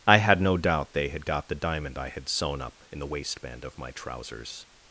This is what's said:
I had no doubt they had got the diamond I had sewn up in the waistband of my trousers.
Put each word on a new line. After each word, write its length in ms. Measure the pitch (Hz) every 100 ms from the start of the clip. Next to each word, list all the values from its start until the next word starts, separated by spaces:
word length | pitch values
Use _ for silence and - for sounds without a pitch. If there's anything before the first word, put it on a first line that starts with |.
| -
I 100 | 107
had 240 | 104 92
no 160 | 95 92
doubt 360 | 87 78 71
they 160 | 73 71
had 160 | 73
got 220 | 73 76 -
the 80 |
diamond 420 | 73 82 78 73 67
I 120 | 65
had 180 | - 67
sewn 340 | - 76 71
up 220 | 64 - -
in 80 | 76
the 60 |
waistband 580 | 71 73 69 - 64 60
of 140 | 65 -
my 140 | 64
trousers. 760 | - 65 60 60 57 57 - - - -